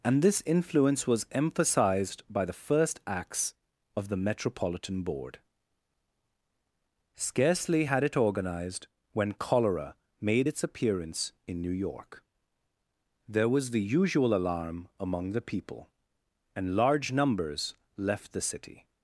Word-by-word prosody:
And 125 Hz, +4 st, +4 dB
this 200 Hz, +2 st, +6 dB
influence 155 Hz, -5 st, +3 dB
was 115 Hz, -3 st, +2 dB
emphasized 125 Hz, -, +2 dB
by 95 Hz, -, 0 dB
the 90 Hz, -, -7 dB
first 155 Hz, -, +1 dB
acts 90 Hz, -4 st, -2 dB, 0.4 s
of 100 Hz, -1 st, -4 dB
the 100 Hz, -1 st, -2 dB
Metropolitan 95 Hz, -2 st, -3 dB
Board. -, -, -7 dB, 1.7 s
Scarcely 165 Hz, +3 st, +2 dB
had 140 Hz, -2 st, +2 dB
it 145 Hz, -1 st, 0 dB
organized 90 Hz, -3 st, 0 dB, 0.3 s
when 105 Hz, -1 st, 0 dB
cholera 110 Hz, -3 st, +1 dB, 0.3 s
made 115 Hz, +7 st, +3 dB
its 150 Hz, +2 st, -2 dB
appearance 100 Hz, -, -2 dB
in 85 Hz, -2 st, -6 dB
New 90 Hz, +1 st, -3 dB
York. 95 Hz, +2 st, -6 dB, 1.1 s
There 110 Hz, +1 st, +3 dB
was 130 Hz, -1 st, +2 dB
the 115 Hz, -2 st, +1 dB
usual 135 Hz, -, +3 dB
alarm 85 Hz, -1 st, -3 dB
among 90 Hz, -1 st, -4 dB
the 120 Hz, +3 st, -1 dB
people, -, -, -9 dB, 0.7 s
and 95 Hz, -1 st, -3 dB
large 130 Hz, +4 st, +3 dB
numbers 115 Hz, -, +1 dB, 0.2 s
left 100 Hz, +1 st, -3 dB
the -, -, -4 dB
city. -, -, -5 dB
110 Hz, 125 wpm, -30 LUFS, 95-140 Hz, 1.7 s, this